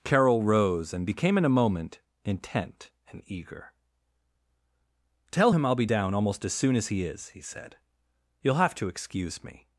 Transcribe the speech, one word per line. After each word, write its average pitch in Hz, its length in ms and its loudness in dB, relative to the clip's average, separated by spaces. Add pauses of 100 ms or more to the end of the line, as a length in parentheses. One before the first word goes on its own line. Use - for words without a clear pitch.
Carroll 131 400 4
rose 98 500 2
and 90 120 -4
became 170 320 0
in 180 80 2
a 143 40 4
moment 107 500 0 (260)
intent 98 680 -8 (180)
and - 160 -16
eager. - 480 -14 (1600)
"Tell 214 220 4
him 160 160 4
I'll 127 100 2
be 123 100 2
down 107 300 2
almost 101 320 0
as 95 80 -4
soon 131 220 0
as 110 140 0
he 95 160 -2
is," - 240 -10
he - 120 -20
said. - 360 -16 (680)
"You'll 135 120 2
have 123 200 0
to 98 140 -4
excuse - 540 -8
me." - 240 -20 (120)